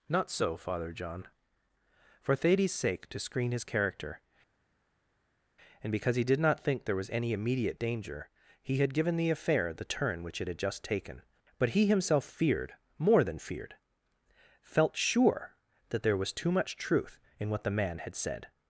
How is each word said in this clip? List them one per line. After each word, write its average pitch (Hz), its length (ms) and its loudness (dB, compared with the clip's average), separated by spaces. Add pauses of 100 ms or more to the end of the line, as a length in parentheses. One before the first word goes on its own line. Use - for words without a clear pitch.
Not 175 200 0
so, 85 280 -2
Father 85 340 -4
John. 87 360 -8 (920)
For 135 140 2
Thady's 185 380 4
sake - 360 -2
to - 100 -10
screen 120 320 -2
his 120 120 -4
character, 95 580 -2 (1600)
and 110 100 -4
because 120 240 0
he 123 80 2
did 131 160 2
not 160 200 2
think 135 260 -2
there 101 100 0
was 95 140 -4
any 117 240 -2
immediate 110 460 -2
danger 110 500 -6 (320)
he 135 160 -2
had 139 160 0
given 165 220 0
the 165 140 0
affair 117 440 0
the - 100 -10
turn 90 400 -4
which 85 180 -8
it 90 60 -4
had 87 100 -6
just - 260 -4
taken; 85 380 -6 (360)
but 120 120 2
he 208 160 4
himself 185 400 2
feared 90 480 -2 (240)
more 175 260 6
than 80 160 -2
feared - 360 -10 (840)
felt - 340 2
sure - 600 2 (340)
that 113 120 -2
there 104 160 4
was 95 160 -2
too - 180 -2
much - 240 -2
truth - 440 -2 (180)
in 107 140 -4
what 104 120 -2
the 101 60 0
man 98 300 0
had - 160 -10
said. - 320 -6 (220)